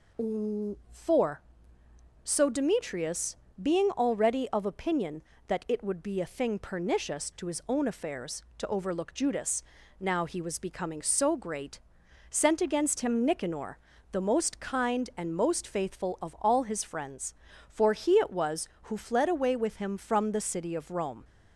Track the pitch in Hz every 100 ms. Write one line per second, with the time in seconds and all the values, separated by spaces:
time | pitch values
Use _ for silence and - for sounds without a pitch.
0 | _ - 226 220 214 208 208 202 - -
1 | - 320 160 147 - - - - - -
2 | - - - - 285 247 277 453 - 180
3 | 160 180 - - - - 196 349 403 -
4 | 240 208 220 262 254 214 196 - 330 311
5 | 170 151 - - - - - 247 196 180
6 | 202 185 180 - 240 202 - 185 180 403
7 | - 143 - - 175 165 - 269 269 -
8 | 165 135 127 - - - - 202 185 170
9 | 165 - 277 185 - - - - - -
10 | 190 180 170 180 165 160 180 - 170 156
11 | - - 285 320 180 147 143 - - -
12 | _ - - - 302 320 339 294 294 -
13 | 240 233 254 359 180 156 107 135 _ -
14 | - 196 190 285 - - - 262 247 247
15 | 247 - 170 165 262 339 - 208 190 -
16 | 185 - 165 - 214 247 226 214 - 160
17 | 139 131 - - - - - - 214 214
18 | - 392 - 180 156 160 - - - 214
19 | - 233 311 320 254 254 220 - 202 196
20 | - 214 214 208 - 185 170 165 151 180
21 | 151 110 - - -